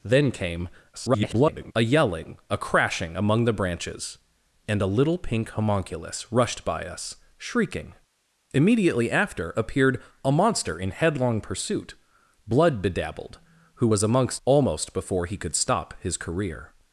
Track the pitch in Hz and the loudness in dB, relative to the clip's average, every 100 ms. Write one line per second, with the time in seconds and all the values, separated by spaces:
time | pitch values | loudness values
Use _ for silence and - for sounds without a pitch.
0 | 101 131 143 - 90 85 87 - _ - | 4 4 4 0 -6 -4 -8 -10 _ -8
1 | 117 123 107 110 156 73 - 117 113 147 | 0 0 2 4 4 2 -4 0 4 4
2 | 127 82 - - _ 101 - 175 113 - | 2 -2 -10 -18 _ -6 0 2 2 -2
3 | 85 87 104 113 117 104 95 87 - - | -6 0 2 4 2 2 -2 -2 -8 -10
4 | - - _ _ _ _ - 104 98 104 | -12 -14 _ _ _ _ -4 0 2 2
5 | 151 180 - 113 110 - 107 101 87 82 | 2 0 -2 -4 -2 -2 0 0 -2 -10
6 | 85 - - 117 117 - 95 80 85 - | -10 -12 -2 0 0 -2 -6 -6 -8 -10
7 | - - _ _ - 240 202 85 78 85 | -12 -14 _ _ -4 -2 -2 -6 -12 -20
8 | _ _ _ _ _ 135 175 240 175 120 | _ _ _ _ _ 4 4 6 4 2
9 | 117 147 202 - 82 - 110 135 131 127 | 0 0 -2 -4 -4 -4 -2 2 2 2
10 | - _ 135 147 220 190 - 82 95 - | -10 _ 0 4 2 2 -4 -4 -6 0
11 | 160 147 123 110 - 92 - 185 92 - | 0 2 0 0 -4 -8 -4 -4 -6 -20
12 | _ _ _ _ - 117 170 117 95 87 | _ _ _ _ 0 4 4 2 -2 -2
13 | 78 76 - - _ _ _ _ 117 104 | -6 -8 -14 -18 _ _ _ _ 2 4
14 | 107 127 123 - - 143 120 76 - 95 | 4 2 2 -2 2 4 4 -2 -6 -8
15 | - 92 87 98 110 - - 110 - - | -2 -2 -2 -4 -4 -2 0 -2 -4 -8
16 | 95 82 - 85 101 65 - _ _ | -6 -6 -6 -4 -4 -8 -16 _ _